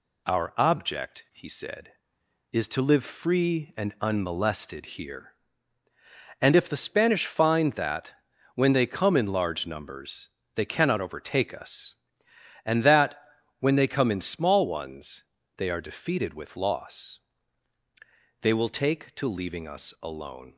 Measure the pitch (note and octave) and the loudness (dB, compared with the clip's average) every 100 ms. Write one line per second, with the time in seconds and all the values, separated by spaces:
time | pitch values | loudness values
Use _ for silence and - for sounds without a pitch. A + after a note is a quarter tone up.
0 | _ _ - F2+ E2+ - C#3+ D3+ - D2 | _ _ -4 -2 -2 0 2 2 -2 -6
1 | C2 - _ - - - - - - _ | -10 -14 _ -16 -8 -6 -6 -12 -16 _
2 | _ _ _ _ _ A#2 A2 - C3+ D3 | _ _ _ _ _ -2 0 0 4 4
3 | - - E3 F3+ E3+ E3 D3 - G#2 - | 2 -6 0 2 2 -2 -4 -6 -6 -2
4 | A2 G#2 F2+ F2 G#2+ G2+ - D#2 - - | -2 0 -2 0 0 0 -4 -8 -12 -12
5 | D2 C2+ - _ _ _ _ _ _ _ | -10 -12 -16 _ _ _ _ _ _ _
6 | _ - - - C3+ E3+ - D3 - G#3 | _ -20 -20 2 6 6 4 -2 0 2
7 | A3+ G3+ - - D#3+ D#3+ D#3 G#2+ D#2 D#2 | 4 2 -2 2 4 4 2 0 -4 -4
8 | - - _ _ _ - C3+ C3+ B2 - | -8 -20 _ _ _ 2 4 4 2 2
9 | G3 D#3 G#2 F#2+ F2 E2 E2 D#2 C#2+ C#2 | 2 4 2 0 -2 -2 -6 -8 -10 -12
10 | C#2+ - - _ _ - G#2 - D3+ G#2+ | -10 -12 -12 _ _ -6 -4 2 2 2
11 | F#2 D2 - C3+ - - - - - _ | -2 -8 -4 -2 -2 -6 -8 -8 -10 _
12 | _ _ _ - - - - A#2 B2 D3+ | _ _ _ -20 -20 -14 -2 4 6 6
13 | C#3+ - - _ _ _ C3+ C#3 C3+ C#3+ | 4 -4 -20 _ _ _ 2 4 2 2
14 | B2 G2+ - - E3+ G3+ A2+ D#2 C2+ C2+ | 2 2 -2 0 2 2 2 -4 -6 -12
15 | - - _ _ _ - F#2 F2 D#2 - | -14 -16 _ _ _ -6 -4 -4 -6 -10
16 | - F3+ F#2 D2+ D2 F2+ F#2+ C#2 - - | -4 -2 -4 -6 -12 -4 -2 -2 -6 -10
17 | - - _ _ _ _ _ _ _ _ | -10 -14 _ _ _ _ _ _ _ _
18 | - _ _ _ A2 A2+ A2+ - C#3 D#3+ | -20 _ _ _ 0 2 0 0 -2 -2
19 | - - C3+ F2+ F2+ E2+ D#2+ D2 - - | -10 -6 -4 -4 -6 -6 -10 -6 -6 -6
20 | E2 D#2 D2 B1+ B1+ | -10 -8 -10 -12 -16